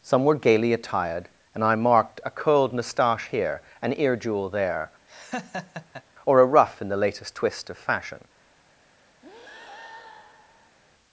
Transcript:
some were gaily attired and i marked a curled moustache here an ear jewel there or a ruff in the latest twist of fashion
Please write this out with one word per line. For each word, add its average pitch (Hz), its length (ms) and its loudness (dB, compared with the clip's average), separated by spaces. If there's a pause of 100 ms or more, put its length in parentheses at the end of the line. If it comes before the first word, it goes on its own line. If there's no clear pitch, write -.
some 131 220 2
were 151 100 4
gaily 117 380 4
attired 90 560 -4 (240)
and 107 100 -2
i 110 120 4
marked 113 500 2
a - 60 -6
curled 139 420 2
moustache 120 540 -2
here 85 340 -4 (220)
an 123 160 -2
ear 131 160 2
jewel 101 340 -4
there 87 400 -4 (1400)
or 135 140 6
a 127 60 8
ruff 131 360 4
in 104 60 -8
the 101 100 -4
latest 101 380 -4
twist - 340 -4
of 95 80 -12
fashion - 460 -6 (3000)